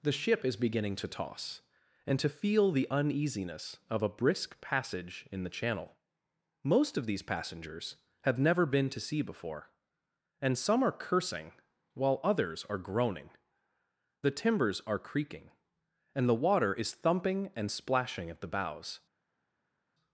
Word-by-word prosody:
The 150 - +3
ship 200 +11 +2
is 130 -2 +1
beginning 115 -4 0
to - - -4
toss - - -7 0.5
and 135 -1 +2
to 150 - +3
feel 205 +7 +4
the 135 -6 +2
uneasiness 140 - -1
of - - 0
a - - +3
brisk - - 0
passage 90 0 -3
in 95 -1 -5
the 90 - -5
Channel. 90 - -3 0.7
Most 255 - +4
of 135 -6 -2
these 100 -2 -2
passengers 80 0 -6 0.3
have 130 -2 +2
never 170 +5 +6
been 135 -1 +3
to 135 - -7
sea 150 -1 -1
before, - - -10 0.7
and 130 -1 +2
some 210 - +4
are 240 - +4
cursing, 180 - -1 0.4
while 135 0 +2
others 170 - +1
are 105 - -3
groaning; 95 - -1 0.9
the 140 - +3
timbers 170 - +2
are 105 -2 -1
creaking, 145 +7 -5 0.6
and 130 -3 +2
the 115 +2 +4
water 175 - +5
is 115 0 -2
thumping 190 +3 +1
and 105 -2 -2
splashing 125 -4 0
at 85 - -13
the - - -7
bows. - - -4
135 Hz, 150 wpm, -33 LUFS, 105-165 Hz, 0.9 s, never